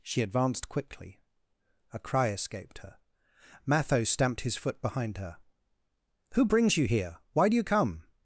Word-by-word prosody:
She 125 - -2
advanced 125 +4 -1
quickly. - - -9 0.7
A - - -8
cry 130 -3 0
escaped 100 -4 -8
her. - - -20 0.7
Matho 145 -4 +2
stamped 125 +2 +1
his 120 -6 -2
foot - - -6
behind 115 -6 -4
her. 95 -3 -10 1.0
"Who 265 +3 +5
brings 220 -3 +4
you 145 -5 +3
here? 95 -8 -2 0.2
why 195 - +5
do 230 - +3
you 235 - +3
come?" 110 - 0
125 Hz, 155 wpm, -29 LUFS, 105-160 Hz, 1.0 s, Who